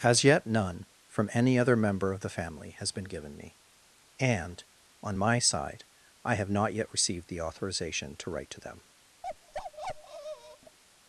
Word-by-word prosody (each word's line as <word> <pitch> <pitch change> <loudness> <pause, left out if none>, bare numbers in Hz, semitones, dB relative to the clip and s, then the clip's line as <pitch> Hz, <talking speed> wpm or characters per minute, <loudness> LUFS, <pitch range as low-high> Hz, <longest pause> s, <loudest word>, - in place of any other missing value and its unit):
As 120 0 +7
yet 140 -3 +7
none 105 -6 -1 0.2
from 110 -2 -2
any 125 +1 +5
other 125 0 +6
member 100 -3 +1
of 95 0 -7
the - - -5
family 80 -6 -8
has 100 -1 -1
been 110 -2 -8
given 75 -7 -12
me, - - -18 0.6
and, 100 -9 0 0.4
on 100 -2 -4
my 115 +4 +3
side, 70 - +2 0.4
I 120 0 +2
have 105 -2 -3
not 105 +2 +1
yet 110 +1 -4
received 90 -4 +2
the 90 -2 -8
authorization 90 +3 -4
to - - -8
write - - -8
to - - -11
them. - - -15
100 Hz, 155 wpm, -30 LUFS, 90-115 Hz, 0.6 s, As